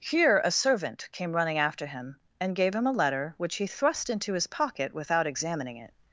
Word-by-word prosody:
Here 310 Hz, +2 st, +5 dB
a -, -, +3 dB
servant 260 Hz, +6 st, +1 dB
came 175 Hz, -3 st, -6 dB
running 165 Hz, -2 st, +1 dB
after 150 Hz, 0 st, 0 dB
him 135 Hz, -1 st, -11 dB, 0.2 s
and 185 Hz, 0 st, -2 dB
gave 190 Hz, 0 st, +2 dB
him 225 Hz, +4 st, +1 dB
a -, -, +3 dB
letter, 145 Hz, -, 0 dB
which 175 Hz, 0 st, -3 dB
he 200 Hz, -2 st, -2 dB
thrust 290 Hz, -, 0 dB
into 210 Hz, -3 st, -2 dB
his 175 Hz, -1 st, +1 dB
pocket 245 Hz, -, -3 dB
without 165 Hz, +1 st, 0 dB
examining 145 Hz, -4 st, -4 dB
it. 115 Hz, -1 st, -17 dB
170 Hz, 205 wpm, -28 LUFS, 150-210 Hz, 0.2 s, Here